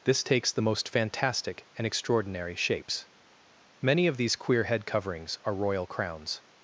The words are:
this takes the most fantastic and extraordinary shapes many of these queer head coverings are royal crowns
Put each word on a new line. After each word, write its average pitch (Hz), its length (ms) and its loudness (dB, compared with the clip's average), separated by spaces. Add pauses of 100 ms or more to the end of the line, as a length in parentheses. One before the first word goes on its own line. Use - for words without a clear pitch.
this 131 200 4
takes - 280 4
the 117 120 0
most 110 260 2
fantastic 113 800 -2 (100)
and 113 80 -2
extraordinary 95 680 -2
shapes - 520 -4 (720)
many 160 260 4
of 143 100 0
these 120 200 0
queer 117 260 2
head 113 220 0
coverings 92 580 -4
are 107 100 -2
royal 98 320 0
crowns 82 560 -6 (220)